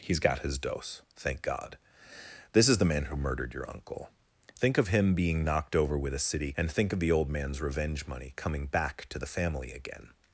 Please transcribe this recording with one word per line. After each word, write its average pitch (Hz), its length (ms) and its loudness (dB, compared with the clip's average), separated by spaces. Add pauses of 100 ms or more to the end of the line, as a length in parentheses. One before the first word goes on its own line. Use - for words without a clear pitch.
"He's 82 180 -2
got 69 200 4
his 69 180 -4
dose, - 440 -8 (140)
thank - 260 -6
God. - 360 -6 (760)
This 107 140 8
is 123 120 4
the 98 60 6
man 73 200 2
who 73 100 -6
murdered 64 380 -2
your 65 160 -8
uncle. - 400 -10 (460)
Think 131 220 2
of 113 120 2
him 98 260 6
being 82 280 2
knocked 78 320 0
over 73 220 4
with 69 160 -2
a 69 60 -4
city 71 380 -2
and 82 140 -2
think 104 220 0
of 95 80 0
the 82 100 2
old 78 180 4
man's 69 320 -4
revenge 76 460 -4
money 65 300 -10
coming 71 300 -4
back 80 440 -2
to - 80 -8
the - 80 -6
family 71 460 -4
again!" - 420 -14 (180)